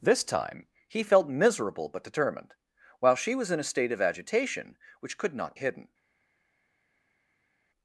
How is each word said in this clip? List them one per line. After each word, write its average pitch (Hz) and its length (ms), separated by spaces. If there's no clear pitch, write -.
This 208 200
time - 420
he 220 160
felt 190 260
miserable 107 580
but - 160
determined, - 520
while 127 160
she 226 200
was 233 160
in 165 80
a 139 120
state 120 200
of 101 100
agitation 90 760
which - 200
could 175 160
not 87 200
hidden. - 340